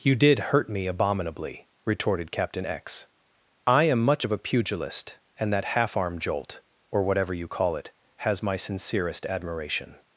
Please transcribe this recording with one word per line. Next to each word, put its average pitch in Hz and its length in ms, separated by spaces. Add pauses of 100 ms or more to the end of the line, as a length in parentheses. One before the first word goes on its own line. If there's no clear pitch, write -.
"You 135 120
did 143 240
hurt - 280
me 98 200
abominably," 90 800 (180)
retorted 98 460
Captain 92 340
X. - 420 (600)
"I 135 180
am 131 180
much 143 220
of 107 80
a 104 80
pugilist 101 800 (220)
and 104 120
that 98 120
half - 320
arm 87 240
jolt, 73 400 (320)
or 101 100
whatever 92 320
you 85 140
call 87 280
it, 71 140 (280)
has 104 220
my 101 160
sincerest 92 680
admiration." 82 720 (200)